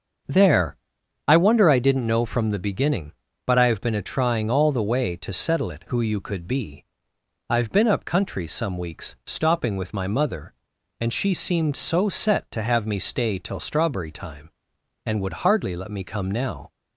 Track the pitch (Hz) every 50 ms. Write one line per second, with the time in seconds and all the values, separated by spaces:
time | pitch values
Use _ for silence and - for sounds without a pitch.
0 | _ _ _ _ _ - 139 185 202 180 127 98 85 69 - _ _ _ _ _
1 | _ _ _ _ _ - 156 170 170 202 240 226 202 165 139 127 123 139 131 135
2 | 120 113 113 117 120 - - 120 110 110 104 95 90 104 95 101 135 151 143 90
3 | 76 73 _ _ _ _ _ _ _ - 123 123 123 123 117 101 - 117 110 104
4 | 98 - - 139 127 123 120 110 107 107 120 143 151 151 139 127 104 101 120 131
5 | 123 92 87 87 - - 95 - - - 165 156 123 90 76 - - - 127 120
6 | 117 110 107 101 - - 101 92 85 87 127 139 107 76 73 76 _ _ _ _
7 | _ _ _ _ _ _ _ _ _ _ 120 120 120 107 - 196 226 240 170 -
8 | - - - 185 202 - - 98 85 82 - - 117 98 92 90 90 85 82 -
9 | - - - _ _ - - - - 156 170 165 - 117 98 95 92 - - 98
10 | 92 92 104 131 151 127 92 76 76 - _ _ _ _ _ _ _ _ _ _
11 | 117 120 - - - 202 180 - - - 180 170 160 151 143 - - - 165 175
12 | 208 208 - - - 220 196 113 - _ - 113 104 117 120 117 104 107 104 95
13 | - - - - 120 113 101 90 - - 101 90 - - - 151 165 160 120 98
14 | 82 78 - - - 80 76 71 73 78 _ _ _ _ _ _ _ _ _ _
15 | _ 113 110 107 95 95 - - - 185 214 208 135 98 90 87 92 104 104 98
16 | 92 - - 107 95 95 95 117 135 123 85 - - - _ _ _ _ _